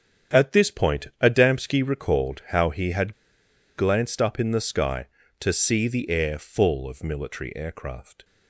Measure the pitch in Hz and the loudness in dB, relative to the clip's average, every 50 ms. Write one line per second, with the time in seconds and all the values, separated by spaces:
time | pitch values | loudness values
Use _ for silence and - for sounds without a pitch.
0 | _ _ _ _ _ _ - 135 143 - - 202 202 - _ - - 80 73 71 | _ _ _ _ _ _ 4 4 4 6 4 4 4 4 _ 0 0 0 0 0
1 | - - _ _ 123 120 117 127 127 131 131 127 - - - 139 131 135 139 _ | -6 -12 _ _ 2 4 6 6 4 4 4 -2 -4 -4 -4 -4 -2 -4 -6 _
2 | - - 82 69 65 67 69 - - - - 87 85 82 71 - 92 90 87 98 | 0 0 2 2 2 -2 -6 -12 -12 -2 0 2 2 0 0 -2 -4 -2 -2 -2
3 | 95 104 - _ _ _ _ _ _ _ _ _ _ _ _ - 98 95 98 107 | -4 -4 -6 _ _ _ _ _ _ _ _ _ _ _ _ -2 0 2 2 2
4 | 120 120 - - 120 104 - - 117 113 113 113 - - - - 73 67 65 64 | 0 -2 -2 -2 -2 -2 0 -2 -2 -2 -2 -2 -2 -2 -2 -2 -2 0 -2 -6
5 | 62 _ _ _ _ _ _ _ - 101 90 - - - 117 110 110 120 123 123 | -8 _ _ _ _ _ _ _ -4 -2 0 0 0 2 2 0 0 -2 -2 -4
6 | 120 - 85 82 80 76 76 73 - - - - 104 87 76 67 65 65 65 - | -4 -2 -2 0 0 -2 -4 -6 -10 -10 0 2 2 2 2 -2 -6 -10 -10 -8
7 | - 80 76 71 71 - - - 69 60 - 65 78 82 - - - 71 62 60 | -6 -6 -6 -6 -6 -10 -8 -10 -10 -10 -10 -8 -10 -10 -10 -10 -12 -12 -12 -12
8 | - - - - - _ _ _ _ | -16 -20 -20 -20 -20 _ _ _ _